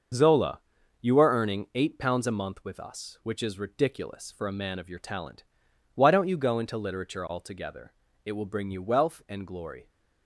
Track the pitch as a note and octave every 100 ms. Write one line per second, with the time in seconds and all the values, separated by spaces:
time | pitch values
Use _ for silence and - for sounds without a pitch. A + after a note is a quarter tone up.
0 | _ B2 D3+ D3+ D#2 - _ _ _ _
1 | A#2+ C3+ D3+ A#2+ G#2+ G2+ - - D3+ -
2 | C3 B2+ B2 G#2+ G2 G2 G2+ - - -
3 | - - A2+ A2+ A2+ F#2+ G2+ - C3+ -
4 | F2+ - - - G2+ G2 G2 F#2 F2+ F2
5 | - G2 D2+ - _ _ _ _ _ -
6 | C#3 F#3+ F#3 F3 C3 A#2 A2+ A2+ G2+ F#2+
7 | F2+ G2 F2+ F2 - F2+ D#2 C2+ A#1+ _
8 | _ _ - G#2 G2+ G#2 G2 F#2+ F#2 B2
9 | D#3+ - - G2+ F#2 F2+ D#2+ B1+ - _
10 | _ _